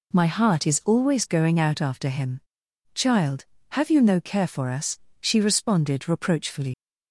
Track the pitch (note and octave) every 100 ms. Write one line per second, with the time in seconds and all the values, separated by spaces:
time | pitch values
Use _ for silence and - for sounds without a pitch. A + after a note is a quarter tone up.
0 | _ F3+ E3+ F3 A3+ D#3+ D#3+ D3 - A#3
1 | C4+ C4+ - E3 D#3+ E3 D#3 D3+ D3 B2+
2 | C#3 C3+ C3 C3 _ _ _ _ _ -
3 | C4 A#3 D3 C3+ - - _ - D4+ D#4
4 | A3+ F3+ - G3+ F3+ - B2+ C3 - -
5 | - _ - A3+ G#3 - - F#3 D3 C3+
6 | - E3 - F3+ - - C3+ B2+ _ _
7 | _